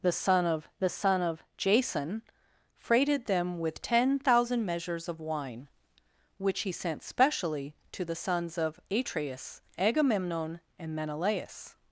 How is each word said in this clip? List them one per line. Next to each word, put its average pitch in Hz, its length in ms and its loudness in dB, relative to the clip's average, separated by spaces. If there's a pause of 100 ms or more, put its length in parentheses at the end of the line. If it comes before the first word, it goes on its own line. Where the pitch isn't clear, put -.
The 180 100 4
son 180 360 2
of 160 200 0 (120)
the 190 100 2
son 190 340 2
of 165 200 -2 (140)
Jason 196 640 0 (540)
freighted 262 500 2
them 180 320 0
with 160 220 -4
ten 262 380 2
thousand 240 460 2
measures 170 420 -4
of 160 140 -6
wine, 143 480 -6 (720)
which 190 220 0
he 190 100 -2
sent 165 320 -4
specially 156 720 0 (160)
to - 140 -4
the 165 100 -2
sons 175 420 -2
of 160 320 -2
Atreus, 151 720 -4 (160)
Agamemnon 185 840 0 (180)
and 160 160 -6
Menelaus. 156 800 -4 (160)